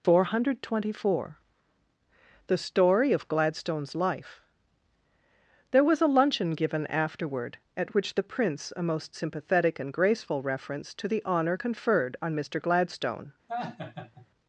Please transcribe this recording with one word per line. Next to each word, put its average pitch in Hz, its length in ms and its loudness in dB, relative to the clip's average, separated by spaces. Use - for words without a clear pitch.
Four 175 200 6
hundred 233 400 -2
twenty 214 440 -4
four 151 300 -2
THE 185 100 2
STORY 196 560 4
OF - 140 -2
GLADSTONE'S 156 680 -2
LIFE 160 480 -4
There 262 140 6
was 302 180 4
a 330 60 4
luncheon 262 480 4
given 156 320 -2
afterward 139 720 -4
at 180 160 -6
which - 220 -2
the 190 80 0
Prince 185 520 -4
a 180 60 -6
most 160 320 -4
sympathetic 165 640 0
and 135 140 -8
graceful 175 480 0
reference 139 540 -6
to - 120 -8
the 214 160 -2
honor 170 320 0
conferred 185 720 0
on 160 100 -2
Mister 151 280 -4
Gladstone. 170 720 0